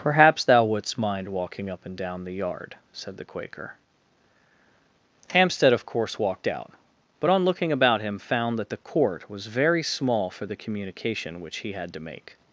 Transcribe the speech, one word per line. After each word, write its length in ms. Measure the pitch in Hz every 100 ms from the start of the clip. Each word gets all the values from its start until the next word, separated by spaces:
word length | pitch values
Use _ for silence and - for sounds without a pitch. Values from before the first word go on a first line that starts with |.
"Perhaps 440 | 151 147 156 156
thou 200 | - 120
wouldst 320 | 113 107 - -
mind 300 | 107 98 95
walking 400 | 95 90 - 98
up 160 | 90
and 100 | 92
down 300 | 92 92 90
the 80 | 90
yard," 440 | 92 90 85 - - _
said 240 | - - 95
the 60 | -
Quaker. 480 | - - - - - _ _ _ _ _ _ _ _ _ _ _ _ _ _ -
Hampstead 420 | 180 185 - 139
of 100 | 117
course 340 | - 120 107 -
walked 300 | 104 92 110
out, 240 | 71 - - _ _ _ _
but 100 | 156
on 140 | 190
looking 300 | 180 180 170
about 260 | 139 127 110
him 180 | 107 101
found 400 | - 123 117 113
that 120 | 101
the 80 | 107
court 520 | - 165 120 82 -
was 180 | 101 107
very 360 | 113 151 170
small 480 | - - 131 113 92
for 140 | -
the 100 | 101
communication 840 | 101 - 104 98 - 117 107 - 85
which 160 | 82 -
he 160 | 110
had 200 | 98 90
to 60 | 82
make. 380 | 80 67 - - _